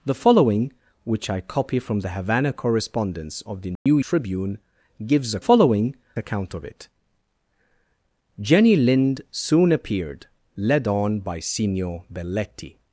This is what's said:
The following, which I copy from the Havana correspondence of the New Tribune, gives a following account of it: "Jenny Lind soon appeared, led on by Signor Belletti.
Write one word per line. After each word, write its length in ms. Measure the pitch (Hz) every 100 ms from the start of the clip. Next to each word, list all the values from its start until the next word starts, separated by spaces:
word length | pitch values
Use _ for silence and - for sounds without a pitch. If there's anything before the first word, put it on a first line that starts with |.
The 120 | -
following, 580 | 131 240 233 127 104 131 _ _ _
which 260 | - 110 -
I 120 | 95
copy 360 | - 139 131 127
from 220 | - 107
the 100 | 90
Havana 440 | 92 92 117 143
correspondence 920 | - 123 113 - 117 104 85 78 -
of 160 | - 98
the 80 | 92
New 300 | 90 135 147
Tribune, 560 | - 170 101 92 98 101 _ _ _ _
gives 300 | 107 143 120
a 40 | 101
following 580 | - 240 156 104 120 - _ -
account 360 | - 104 92
of 100 | 85
it: 240 | 73 - - _ _ _ _ _ _ _ _ _ _ _ _ _ _ -
"Jenny 380 | 104 170 233 185
Lind 460 | 123 131 135 135 -
soon 440 | - - 156 180
appeared, 540 | 156 - 101 78 69 - _ _
led 320 | - 107 147 113
on 320 | 101 104 107
by 220 | 95 85
Signor 640 | - - 107 92 90 85 -
Belletti. 680 | 87 87 101 101 - 71 _ _